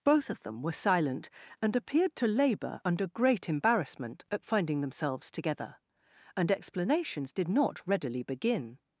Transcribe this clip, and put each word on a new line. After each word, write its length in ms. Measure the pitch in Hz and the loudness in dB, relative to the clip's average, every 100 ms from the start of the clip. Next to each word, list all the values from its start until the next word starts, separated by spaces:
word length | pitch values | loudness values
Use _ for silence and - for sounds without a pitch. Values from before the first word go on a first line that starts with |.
Both 260 | - 302 - | 6 4 4
of 120 | 127 | -8
them 200 | - 110 | -6 -4
were 100 | 151 | -4
silent, 580 | - 208 185 147 127 - - - - | 0 2 4 2 -2 -8 -18 -20 -4
and 140 | 220 | 0
appeared 400 | 240 - 302 370 - | 0 0 2 2 2
to 100 | 226 | 0
labour 540 | 214 285 208 127 - | 4 2 2 -4 -4
under 220 | 180 170 190 | 0 0 -2
great 420 | - 254 233 - | 2 2 2 0
embarrassment 760 | 151 220 226 139 - 117 123 - | 2 2 2 0 -6 -10 -10 -8
at 140 | 208 | -8
finding 360 | - 214 160 147 | 0 0 0 -2
themselves 500 | 143 - 147 131 - | -2 -4 -4 -4 -8
together, 460 | - 160 147 - - _ _ _ - - - | -6 -4 -4 -8 -12 _ _ _ -20 -10 -2
and 140 | 175 | 0
explanations 800 | 196 - 185 185 320 320 - 135 | 0 -2 -4 0 0 0 -6 -6
did 160 | - 170 | -4 0
not 380 | 226 269 - - | 2 0 -2 -2
readily 360 | 196 135 123 | -2 -2 -4
begin. 560 | - 131 233 214 117 127 _ _ | -6 -2 0 0 -4 -14 _ _